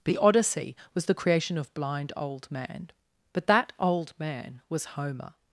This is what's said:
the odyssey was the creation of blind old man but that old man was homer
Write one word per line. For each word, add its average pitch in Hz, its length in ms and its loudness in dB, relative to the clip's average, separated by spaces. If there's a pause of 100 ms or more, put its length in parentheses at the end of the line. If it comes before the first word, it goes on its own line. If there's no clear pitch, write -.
the 175 140 2
odyssey 208 580 4 (180)
was 175 120 -2
the 190 80 2
creation 170 440 2
of 147 160 -6
blind 143 440 -4
old 139 320 -8
man 139 400 -8 (440)
but - 160 0
that 220 320 4
old 175 380 0
man 131 520 -8
was - 260 -6
homer 143 380 -6 (200)